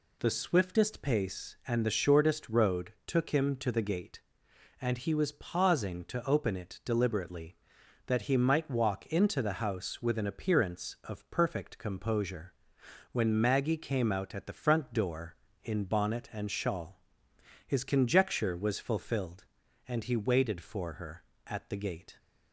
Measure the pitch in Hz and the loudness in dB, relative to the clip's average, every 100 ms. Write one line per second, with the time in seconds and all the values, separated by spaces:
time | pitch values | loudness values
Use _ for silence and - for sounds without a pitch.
0 | _ _ 120 - - 175 180 220 214 - | _ _ -2 -2 2 2 4 2 2 -2
1 | - 113 95 - - - - 117 110 - | -2 0 0 -6 -14 -14 -4 0 0 0
2 | - 143 151 151 - 113 104 90 90 _ | 4 6 6 0 0 4 4 2 -4 _
3 | - - - 147 139 131 131 113 101 90 | -2 -2 0 0 0 0 0 0 0 -4
4 | 87 - _ _ _ _ - _ 127 127 | -6 -20 _ _ _ _ -20 _ -4 -2
5 | - 151 147 - - 175 190 156 101 87 | -2 0 0 -4 -6 2 4 2 0 -6
6 | - 123 135 147 123 95 90 - - 117 | -6 -6 0 2 2 -2 -8 -12 -2 2
7 | 123 107 85 87 82 _ _ _ - _ | 2 2 -4 -10 -10 _ _ _ -20 _
8 | - 127 - 131 127 147 - 120 110 98 | -2 -2 2 2 4 2 0 0 0 0
9 | - 165 202 - 110 92 110 95 - - | -4 2 2 2 -2 -2 -4 -4 -8 -4
10 | 117 110 101 - - 165 95 87 - - | -2 0 -2 -4 2 2 2 -4 -12 -12
11 | - 104 _ - 170 104 - - 107 95 | -10 -10 _ 0 2 0 -8 -8 -6 -4
12 | 117 110 92 87 85 _ _ _ - - | 0 0 0 -6 -12 _ _ _ -20 -20
13 | - 123 113 110 117 135 143 160 - 135 | -6 0 2 4 4 2 2 -4 -2 0
14 | 117 95 98 98 - - - 156 139 113 | 2 0 -2 -8 -10 -2 2 2 2 -2
15 | 95 80 87 - _ _ - 107 95 107 | 0 -4 -12 -16 _ _ -4 -2 0 0
16 | 104 117 - 110 104 - 123 95 82 - | 2 -2 -6 -8 -6 -2 -2 -4 -8 -16
17 | _ _ _ _ - - _ 131 - 139 | _ _ _ _ -20 -20 _ -4 0 2
18 | 123 170 185 - 101 87 104 98 - 107 | 4 4 2 -2 -2 0 -2 -2 -4 -4
19 | - 113 90 90 _ _ _ _ - 123 | -2 -4 -4 -12 _ _ _ _ -8 -6
20 | 110 120 107 127 123 87 - 101 87 78 | -2 -2 2 2 2 -4 -6 -6 -6 -8
21 | 82 80 _ _ - 101 _ 104 98 82 | -12 -12 _ _ -10 -10 _ -6 -4 -6
22 | - - _ _ _ | -12 -20 _ _ _